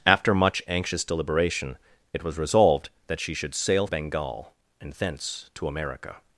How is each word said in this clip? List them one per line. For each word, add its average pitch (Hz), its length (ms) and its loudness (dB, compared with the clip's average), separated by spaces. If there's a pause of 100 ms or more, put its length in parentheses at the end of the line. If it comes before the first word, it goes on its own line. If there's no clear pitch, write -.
After 98 280 6
much 95 340 4
anxious 90 360 -2
deliberation 80 720 0 (360)
it 82 100 -6
was 78 140 -6
resolved 80 520 4 (180)
that 82 120 -4
she - 140 -6
should 76 220 -8
sail 98 320 0
Bengal, 76 680 -6 (280)
and 71 120 -12
thence - 640 -8
to 82 120 -6
America. 71 500 -6 (200)